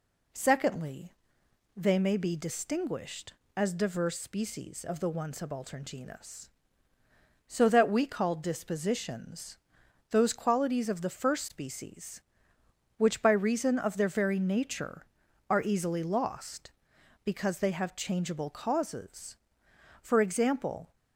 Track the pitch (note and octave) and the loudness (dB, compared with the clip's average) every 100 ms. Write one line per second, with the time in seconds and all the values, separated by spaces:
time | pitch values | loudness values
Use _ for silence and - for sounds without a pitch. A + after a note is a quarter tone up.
0 | _ _ _ - - C4+ C#4 F#3+ D3+ C3+ | _ _ _ -2 4 4 4 -2 -8 -8
1 | F3 _ _ _ _ _ _ G#3 G3 F#3+ | -16 _ _ _ _ _ _ 0 4 4
2 | F#3+ G3+ F3 E3+ E3 - - D#4+ E4 D3 | 4 2 0 -2 -4 -6 -4 -4 -2 -4
3 | - - - _ _ - G3+ F3 G3+ F3 | -6 -12 -14 _ _ -2 -2 0 -2 0
4 | E3+ - - G3 A3 - - - - E3 | -2 -2 -8 -6 -6 -8 -12 -12 -8 -4
5 | F3+ D#3+ D#3 C#3+ D#3 C#3 B2+ C#3 C#3 C3+ | -2 -2 -6 -8 -8 -8 -10 -12 -12 -12
6 | B2 - - - - _ _ _ _ _ | -14 -16 -16 -18 -18 _ _ _ _ _
7 | _ _ _ _ _ - A3+ A#3 G#3+ G#3+ | _ _ _ _ _ 4 8 8 8 4
8 | C#4 - F3+ E3 E3 D#3+ - D#3+ F3 A#3+ | 0 0 0 0 -2 -4 -6 -4 -2 -2
9 | - A#2 - - - - _ _ _ _ | -4 -10 -12 -14 -16 -18 _ _ _ _
10 | _ G#3+ A3+ - B3 A#3+ C#4 B3 A3+ F3+ | _ 4 4 2 2 2 2 0 0 -2
11 | F3+ - C4 D4 - - C3+ - A2+ - | -4 0 0 0 -4 -10 -10 -10 -12 -14
12 | - - _ _ _ _ _ _ _ _ | -16 -16 _ _ _ _ _ _ _ _
13 | A3 - A3 G#3 G#3 A#3 C4 B3+ G#3 F#3+ | 2 6 6 6 2 2 2 2 0 0
14 | G3 G#3+ G3 G3 F#3 G3+ C#4 - - - | 0 2 0 2 2 0 -2 -6 -8 -10
15 | - _ _ _ _ G3+ G#3 G3 E3+ E3+ | -20 _ _ _ _ 0 2 0 0 -2
16 | E3 G#3+ C4 - - - - _ _ _ | 0 0 0 -4 -14 -14 -18 _ _ _
17 | _ _ - - G3+ F3+ G3 E3+ F#3 - | _ _ -6 0 -2 2 0 0 -4 -4
18 | - F3+ F3 D#3 D3 - - D4+ D4 A#2+ | -2 0 0 -4 -6 -4 0 0 0 -8
19 | F2+ - - - _ _ _ _ - - | -12 -16 -18 -18 _ _ _ _ -20 -20
20 | - A3+ G3+ F3+ A#3 C#4 D3+ - - _ | 2 4 4 2 2 2 -4 -6 -12 _
21 | _ | _